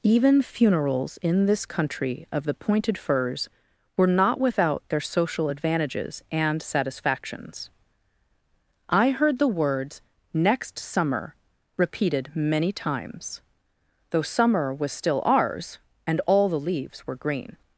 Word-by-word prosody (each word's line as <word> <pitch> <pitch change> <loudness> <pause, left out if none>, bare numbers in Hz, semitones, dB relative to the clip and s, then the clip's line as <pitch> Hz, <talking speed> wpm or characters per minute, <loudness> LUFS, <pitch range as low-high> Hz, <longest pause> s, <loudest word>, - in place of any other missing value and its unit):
Even 255 +6 +6
funerals 155 - +1
in 185 +2 +3
this 205 +1 +2
country 145 -2 -3
of 150 -1 -3
the 145 - -1
pointed 215 0 0
firs 130 -7 -1 0.5
were 185 - +6
not 190 +4 +4
without 230 - +2
their 150 -1 -1
social 165 -1 -1
advantages 155 0 -3
and 155 -1 0
satisfactions. 135 -2 -3 1.2
I 250 +4 +5
heard 285 0 +2
the 290 - +4
words 145 - -1 0.3
"next 190 +10 +1
summer" - - -2 0.4
repeated 170 - 0
many 155 +3 +1
times, - - -6 0.7
though 165 - +2
summer 185 - +2
was 145 0 -4
still - - -1
ours - - +1 0.3
and 160 +1 +1
all 200 +2 +5
the 165 -5 -1
leaves 155 -2 -5
were - - -7
green. 140 -1 -5
160 Hz, 125 wpm, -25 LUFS, 145-200 Hz, 1.2 s, Even